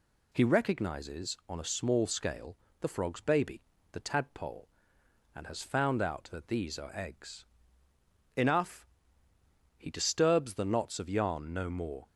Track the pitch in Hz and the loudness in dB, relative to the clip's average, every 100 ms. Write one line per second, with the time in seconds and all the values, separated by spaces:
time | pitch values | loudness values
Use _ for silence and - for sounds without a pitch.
0 | _ _ _ - 120 190 226 185 98 73 | _ _ _ 4 6 6 4 0 -2 -4
1 | 67 73 92 - - 87 - - 120 123 | -8 -8 -8 -8 -8 -6 -4 -2 4 4
2 | 110 - 92 60 58 - _ _ 160 - | 4 0 -2 -4 -12 -16 _ _ -4 -2
3 | 87 87 - 151 123 67 _ _ _ - | -2 -2 2 4 2 -6 _ _ _ -12
4 | - 143 135 - 76 57 - _ _ _ | -2 -2 -2 -8 -8 -10 -16 _ _ _
5 | _ _ _ - 85 80 - 131 139 127 | _ _ _ -14 -12 -12 -2 0 2 2
6 | 92 73 - 85 - 117 82 76 71 95 | 0 -2 -10 -12 -4 -4 -2 -6 -8 -8
7 | 90 69 - - - _ - _ _ _ | -10 -12 -16 -18 -20 _ -20 _ _ _
8 | _ _ _ - 127 165 180 - - _ | _ _ _ 2 4 4 0 -10 -20 _
9 | _ _ _ _ _ _ _ _ - - | _ _ _ _ _ _ _ _ -10 -2
10 | - - 160 170 131 101 98 113 - - | -2 4 6 6 2 -2 2 2 0 -6
11 | 92 101 101 78 76 90 90 90 82 67 | -2 2 2 0 -4 -2 -2 -2 -4 -6
12 | - | -10